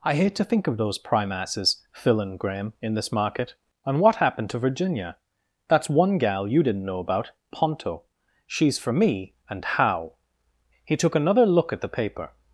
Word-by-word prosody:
I 150 -1 +1
hate 195 +5 +2
to 210 - +1
think 210 -2 0
of 140 -9 -1
those 105 -4 -1
prime 100 -2 -1
asses, 95 +1 +1 0.2
Phil 120 -3 +2
and 95 -3 -6
Graham, 100 +2 -5
in 110 -2 -3
this 110 - -3
market. 110 +3 -2 0.3
And 135 +2 0
what 220 +4 +7
happened 110 - 0
to 120 - -5
Virginia? 130 - -2 0.5
That's 160 0 +3
one 180 +6 +4
gal 100 - 0
you 155 +10 +4
didn't 100 -8 -1
know 95 -1 -5
about, 90 - -3 0.2
Ponto. 155 -2 -3 0.4
She's 150 -4 +1
for - - -3
me, 165 - +1 0.2
and - - -9
how!" 80 -1 +1 0.7
He 155 - +1
took 165 +1 +1
another 200 +11 +5
look 175 -4 +3
at - - -8
the - - -4
paper. - - -6
125 Hz, 185 wpm, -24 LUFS, -, 0.7 s, what